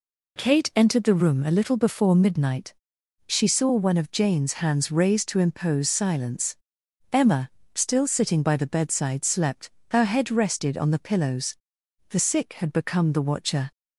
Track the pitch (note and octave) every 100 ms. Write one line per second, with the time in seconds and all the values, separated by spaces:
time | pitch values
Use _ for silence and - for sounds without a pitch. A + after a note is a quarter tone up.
0 | _ _ _ - A#3 D4+ - - A3 B3
1 | G#3+ F3+ E3+ C3+ D3 F3 A3 B3 A#3 -
2 | G3 F3+ G3 E3 C#3 C3 - _ _ _
3 | _ _ - - G#3+ - C4 A#3+ F#3+ F3
4 | D#3 - G#3 E3 C#3 - E3 C#3+ C#3 D#3
5 | F#3 G#3 - G3 F3 - F3+ C#3+ C#3+ -
6 | G3 D3+ B2 B2 - - _ _ _ _
7 | _ B3+ B3+ C#3 C3 - - - - B3+
8 | C#4 - A3 D#3+ D3+ D3 C#3+ D#3+ D#3+ -
9 | C#3 C3+ - - D3+ - - _ _ A#3
10 | G#3+ B3 A#3+ A#3 G#3 - D3 C#3 D3+ D#3
11 | - G3+ C#3 B2+ - - _ _ _ _
12 | _ F#3 - D#4+ - - E3 E3 - F3+
13 | D#3+ D3+ C#3+ D3 - D3 C3+ _ _